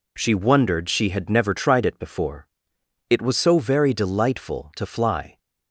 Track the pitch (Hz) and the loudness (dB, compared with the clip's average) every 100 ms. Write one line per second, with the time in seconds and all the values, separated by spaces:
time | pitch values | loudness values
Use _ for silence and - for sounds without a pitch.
0 | _ - - 101 104 139 113 85 87 - | _ -6 -2 0 4 4 4 -2 -4 -2
1 | 104 95 90 110 101 92 - 127 92 - | -2 -2 0 0 0 -2 2 2 2 -4
2 | 90 - 76 73 _ _ _ _ _ _ | -10 -6 -6 -6 _ _ _ _ _ _
3 | _ - 120 123 175 170 110 143 143 107 | _ 0 0 0 2 2 2 2 2 0
4 | 95 98 120 127 - 67 71 - 101 - | -2 0 0 -2 -6 -10 -10 -10 -8 -2
5 | 117 82 69 _ _ _ _ | -2 -2 -8 _ _ _ _